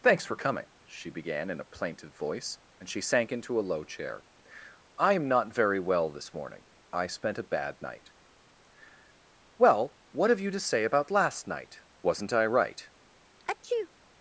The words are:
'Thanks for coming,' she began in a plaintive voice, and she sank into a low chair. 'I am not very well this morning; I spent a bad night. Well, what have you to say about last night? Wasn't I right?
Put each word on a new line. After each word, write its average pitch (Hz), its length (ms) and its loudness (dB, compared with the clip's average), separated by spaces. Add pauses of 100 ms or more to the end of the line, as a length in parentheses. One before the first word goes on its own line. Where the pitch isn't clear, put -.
'Thanks 214 220 4
for 113 100 -6
coming,' 127 300 -4 (180)
she - 280 -14
began 80 380 -6
in 82 100 -6
a - 120 -14
plaintive 82 440 -10
voice, - 420 -6 (220)
and 92 100 -16
she 104 120 -6
sank 120 300 0
into 120 280 -2
a 98 100 -2
low 78 140 -2
chair. 62 420 -10 (720)
'I 185 160 4
am 160 140 0
not 117 260 2
very 101 260 4
well 87 300 2
this 71 240 -12
morning; 65 320 -10 (260)
I 90 140 -2
spent 101 320 -6
a 107 140 -8
bad 71 320 -4
night. - 280 -14 (1500)
Well, 139 400 6 (100)
what 185 220 2
have 220 80 4
you 196 100 -2
to 190 100 -6
say 117 260 0
about 143 260 0
last 190 340 2
night? 71 380 -10 (180)
Wasn't 90 320 0
I 110 140 4
right? 110 420 0 (1300)